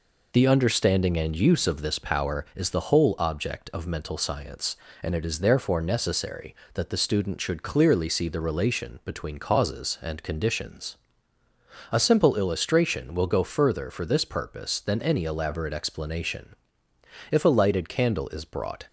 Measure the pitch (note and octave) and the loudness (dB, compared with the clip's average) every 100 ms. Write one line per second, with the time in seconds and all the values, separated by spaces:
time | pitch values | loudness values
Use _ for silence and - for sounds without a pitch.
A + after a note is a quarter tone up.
0 | _ _ _ B2 C3 C3+ B2 - G2+ F#2+ | _ _ _ 4 6 6 4 4 4 4
1 | F2+ E2+ D#2+ D#2 B2+ F3 - D2 D2+ - | 2 2 -2 2 4 4 2 -2 -4 -6
2 | - D2 C#2+ D2 - - - F2+ - D3 | -2 0 0 -4 -8 -8 -4 -4 4 4
3 | C#3+ - E2 D#2 D#2 - - E2 D#2+ D#2+ | 4 2 -2 -2 -8 -8 -8 -8 -4 -6
4 | - D#2 - D2 C#2 - - - - - | -6 -6 -4 -6 -10 -8 -8 -8 -16 -8
5 | - E2+ E2 D#2+ G2 B2+ - F2 E2 A#2 | -4 -2 -2 0 2 2 2 -2 0 -2
6 | - - - - - - - - F2+ F#2 | -2 -4 -4 -10 -14 -18 -8 -6 -4 -4
7 | - G#2 G2 F#2 - E2+ - C#3+ D#3+ G#2 | 0 0 0 -4 -4 -4 -2 4 4 4
8 | D#2+ - E2+ D#2+ E2 D#2 G#2+ - - B1+ | 0 -2 -2 -2 -2 0 0 0 -8 -10
9 | - D#2+ D#2 C#2+ - G#2 B1+ C2 C2 - | -10 -8 -8 -10 0 2 2 -2 -8 -6
10 | D#2 D#2+ - D#2 A2 - D#2+ - - - | -8 -6 -6 -2 0 -2 -8 -12 -14 -16
11 | _ _ _ _ _ _ _ - - A#2+ | _ _ _ _ _ _ _ -20 -4 0
12 | - A3+ D#3 G#2 F#2+ E2 - E3 E3+ - | 4 6 6 4 -2 -2 2 2 2 -4
13 | C2 F2 F2+ G2 F2+ - C#3+ G2+ C#2 - | -4 -2 2 2 0 2 2 2 -6 -8
14 | E2 D3+ - E2+ E2 - - - - G#2+ | -2 -2 -2 -6 -6 -10 -8 -6 -2 -2
15 | D3 C#3+ D#2+ D#2 D#2 D#2+ D#2 D2+ - - | 0 0 -2 -2 -2 -2 -4 -4 -6 -6
16 | D2+ E2 E2 - - - _ _ _ _ | -4 -4 -4 -8 -14 -20 _ _ _ _
17 | _ - - D3+ F3 A#2+ G2+ F#2+ E2 - | _ -20 -2 2 4 6 4 2 -2 0
18 | B2 G2 C#2 D#2 - - G1+ - - | 0 0 -4 -8 -8 -6 -6 -8 -14